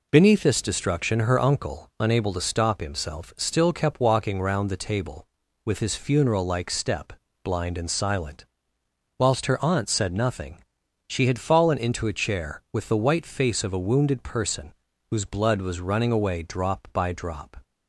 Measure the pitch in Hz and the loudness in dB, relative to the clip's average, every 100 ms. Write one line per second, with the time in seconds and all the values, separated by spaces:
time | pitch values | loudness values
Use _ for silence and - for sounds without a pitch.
0 | _ 147 196 214 147 - - - 98 87 | _ 8 8 6 4 2 -2 -2 -2 -4
1 | - 113 113 127 127 143 - 65 - _ | -2 0 2 2 4 2 -2 -10 -14 _
2 | 113 117 104 90 - - 113 104 76 71 | 0 2 0 -4 -2 0 0 -2 -6 -8
3 | - 78 - - - - 170 - 156 - | -8 -10 -14 -8 -4 2 2 2 -2 2
4 | 120 110 107 98 95 98 101 95 - 104 | 2 4 0 -2 0 0 -2 -4 -4 -4
5 | 82 71 - _ _ _ - 101 - - | -4 -12 -18 _ _ _ -4 -2 -2 -4
6 | - 143 131 101 90 90 87 - - 87 | 0 2 4 2 0 -2 -4 -4 -2 -4
7 | - - _ _ 95 90 87 87 85 - | -6 -20 _ _ -4 -2 -2 -4 -4 -2
8 | 101 98 78 73 - _ _ _ _ _ | -2 -2 -4 -12 -20 _ _ _ _ _
9 | _ _ 131 131 - 127 147 175 107 - | _ _ 2 2 0 0 2 0 0 -2
10 | 95 92 123 - 69 78 _ _ _ _ | -2 0 -2 -4 -12 -14 _ _ _ _
11 | _ - 127 123 - 160 165 143 117 120 | _ 0 2 0 2 4 4 2 0 -2
12 | 110 98 - 98 78 - _ 113 - 110 | -2 -2 -2 -2 -4 -12 _ -6 0 0
13 | 117 165 - - 131 104 101 95 92 131 | 2 0 -4 -2 0 0 -2 -2 0 2
14 | 143 131 - 120 101 - 78 - _ _ | 2 0 -2 -4 -2 -6 -12 -20 _ _
15 | _ 113 95 98 110 104 92 87 90 104 | _ -4 -4 0 0 2 -2 -4 -2 0
16 | 120 113 101 87 82 92 92 95 - - | 2 2 0 -2 -6 -4 -2 -2 -4 -2
17 | 90 90 87 80 - - _ _ | -2 -4 -8 -8 -14 -20 _ _